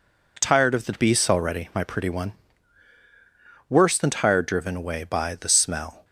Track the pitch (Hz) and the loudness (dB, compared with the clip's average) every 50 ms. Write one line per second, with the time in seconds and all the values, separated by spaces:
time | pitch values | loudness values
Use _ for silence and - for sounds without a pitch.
0 | _ _ _ _ _ _ _ - - - 143 135 135 127 123 117 117 - 104 - | _ _ _ _ _ _ _ -8 0 2 4 4 4 2 0 -2 -4 -6 -2 2
1 | 123 110 117 - - - 98 87 85 85 85 87 85 - _ 98 87 - - 104 | 2 2 4 2 2 2 2 2 2 -2 -4 -6 -8 -6 _ -6 -6 -4 -6 -6
2 | 92 92 87 90 90 98 - _ _ _ _ _ _ _ _ _ _ _ _ _ | -4 -4 -4 -4 -6 -8 -10 _ _ _ _ _ _ _ _ _ _ _ _ _
3 | _ _ _ _ _ _ _ _ _ - - - _ _ 127 151 185 185 - - | _ _ _ _ _ _ _ _ _ -20 -20 -20 _ _ 4 4 4 4 2 0
4 | - 147 - - - 107 98 92 87 - 95 90 82 95 90 90 85 85 82 82 | -2 -2 -2 2 2 2 2 2 0 0 -4 -4 -4 -4 -8 -6 -6 -6 -6 -8
5 | 82 - 90 82 80 85 90 - - - - - - - 85 78 76 76 - - | -6 -4 -4 -4 -4 -4 -6 -8 -2 0 0 2 2 0 -4 -6 -8 -10 -14 -20
6 | _ _ | _ _